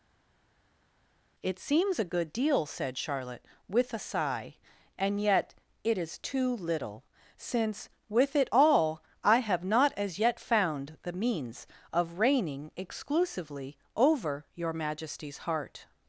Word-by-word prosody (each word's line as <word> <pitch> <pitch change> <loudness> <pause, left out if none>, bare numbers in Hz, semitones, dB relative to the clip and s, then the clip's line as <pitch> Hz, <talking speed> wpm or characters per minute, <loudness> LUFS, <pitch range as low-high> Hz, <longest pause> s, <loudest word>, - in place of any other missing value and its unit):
"It 185 0 -2
seems 345 - +2
a - - +4
good 170 -3 -3
deal," 275 - +2
said 130 -3 -5
Charlotte, 130 -5 -4 0.2
with 245 +5 +2
a 225 - -3
sigh, - - -3 0.4
"and 200 +1 0
yet 205 -2 +3 0.3
it 225 -3 +2
is 165 -2 -5
too 255 -2 -1
little, 160 - -4 0.3
since 220 -3 -2 0.2
with 260 +7 +3
it 275 -4 +4
all 225 - +6 0.2
I 220 +3 +8
have 185 -7 -1
not 245 +9 +5
as 200 -4 -3
yet 230 +3 +2
found 155 - 0
the 175 - -4
means 175 - -3 0.3
of 170 +1 0
reigning 180 - +2
exclusively 175 - -3 0.2
over 215 - +3
your 165 -1 -3
majesty's 150 -2 -5
heart." 160 -4 -4
185 Hz, 130 wpm, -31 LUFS, 155-240 Hz, 0.4 s, I